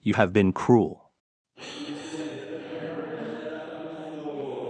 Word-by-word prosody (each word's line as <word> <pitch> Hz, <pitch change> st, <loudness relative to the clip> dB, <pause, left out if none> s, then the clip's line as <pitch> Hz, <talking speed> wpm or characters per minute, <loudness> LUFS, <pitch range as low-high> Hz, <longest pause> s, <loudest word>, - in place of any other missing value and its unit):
You 105 Hz, -, +3 dB
have 100 Hz, -1 st, +5 dB
been 100 Hz, -3 st, +7 dB
cruel!" 120 Hz, +2 st, +5 dB
105 Hz, 50 wpm, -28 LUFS, 95-110 Hz, -, been